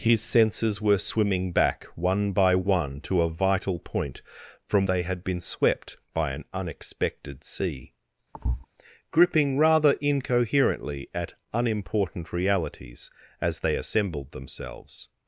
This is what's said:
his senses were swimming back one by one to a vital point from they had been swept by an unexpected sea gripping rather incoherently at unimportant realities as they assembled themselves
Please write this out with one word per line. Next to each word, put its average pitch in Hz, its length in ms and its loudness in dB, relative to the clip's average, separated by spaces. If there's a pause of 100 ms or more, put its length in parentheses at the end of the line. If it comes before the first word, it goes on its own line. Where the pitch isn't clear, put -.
his 117 220 2
senses 110 580 2
were 104 160 4
swimming 95 540 0
back 78 320 2 (100)
one 95 380 0
by 92 240 4
one 87 460 0
to 90 200 2
a 82 80 2
vital 95 480 0
point 78 460 -4 (420)
from 98 220 2
they 92 160 2
had 90 200 -4
been 90 200 -2
swept - 560 0 (160)
by 76 180 0
an 76 220 -6
unexpected 87 880 -4
sea 69 480 -4 (1200)
gripping 147 460 2
rather 151 420 4
incoherently 120 1120 0
at 87 200 -4 (180)
unimportant 107 800 -2
realities 87 760 -2 (320)
as 85 180 -2
they 78 160 0
assembled 78 560 -2
themselves 65 760 -10 (180)